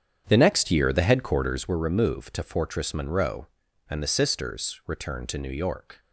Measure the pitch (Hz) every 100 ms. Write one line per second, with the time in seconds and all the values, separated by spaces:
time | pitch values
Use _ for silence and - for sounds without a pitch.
0 | _ _ - 110 170 - - 82 67 67
1 | 90 131 - 71 65 65 - 85 80 95
2 | 104 62 - - - 87 78 - 78 78
3 | 71 92 73 53 - _ _ _ _ 76
4 | 73 - 143 - 64 50 - - - 80
5 | - 64 60 73 67 67 90 - _ -
6 | _